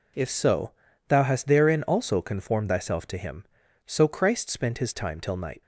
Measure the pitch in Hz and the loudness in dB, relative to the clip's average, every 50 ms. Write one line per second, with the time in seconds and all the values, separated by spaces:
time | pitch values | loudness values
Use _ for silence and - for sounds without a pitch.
0 | _ _ _ 143 131 - - - - 135 98 73 - - _ _ _ _ _ _ | _ _ _ -4 -4 -4 -2 0 2 2 2 2 -2 -6 _ _ _ _ _ _
1 | _ _ 147 139 139 131 135 123 - 139 143 147 151 156 160 151 - - 165 226 | _ _ 4 4 4 4 0 -2 2 4 4 6 6 4 4 2 0 0 0 0
2 | - - - 90 - - 107 95 - - 113 107 107 95 92 92 - - 87 82 | 0 0 -2 -2 -2 -2 -6 -6 -2 -2 -2 -2 0 0 -2 -2 0 -4 -4 -4
3 | - - - - - 80 67 78 - _ _ _ _ _ _ _ _ - - - | -4 -8 -10 -8 -8 -10 -12 -12 -18 _ _ _ _ _ _ _ _ -8 2 2
4 | 156 151 - - 185 196 240 - - - - - - 120 120 - 127 113 - - | 2 2 4 0 2 2 2 0 -4 -10 -6 -4 -4 -4 -2 -4 -6 -6 -6 -6
5 | 113 85 80 82 - - 92 90 90 78 58 - _ | -6 -6 -6 -6 -6 -6 -4 -4 -6 -8 -10 -12 _